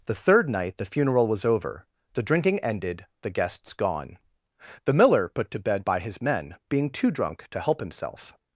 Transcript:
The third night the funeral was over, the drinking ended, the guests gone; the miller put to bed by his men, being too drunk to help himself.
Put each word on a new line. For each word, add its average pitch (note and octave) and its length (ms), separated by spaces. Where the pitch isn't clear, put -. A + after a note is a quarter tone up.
The A2 80
third F#3+ 340
night F#2+ 280
the G#2 140
funeral C3 360
was G#2+ 180
over, A2 400
the A#2+ 100
drinking E3+ 380
ended, F#2 440
the G#2+ 80
guests F#2 440
gone; E2 440
the C3+ 80
miller D3 360
put - 220
to A#2 80
bed G2+ 260
by F#2 140
his G2+ 200
men, G#2+ 360
being C#3+ 200
too A#3 220
drunk F2+ 400
to F#2 100
help D3+ 200
himself. - 520